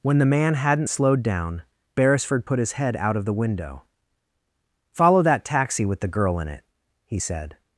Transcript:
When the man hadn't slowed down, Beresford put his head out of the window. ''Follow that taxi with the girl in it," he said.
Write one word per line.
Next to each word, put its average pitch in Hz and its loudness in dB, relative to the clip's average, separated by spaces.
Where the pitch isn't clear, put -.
When 143 2
the 143 4
man 151 2
hadn't 147 0
slowed 135 2
down, 85 -2
Beresford 135 0
put 131 -2
his 117 -2
head 135 -2
out 104 -2
of 101 -2
the 107 -2
window. 92 -4
''Follow 175 6
that 147 2
taxi 131 -2
with 98 -2
the 101 -4
girl 90 0
in 80 -6
it," 71 -12
he 104 -6
said. 78 -8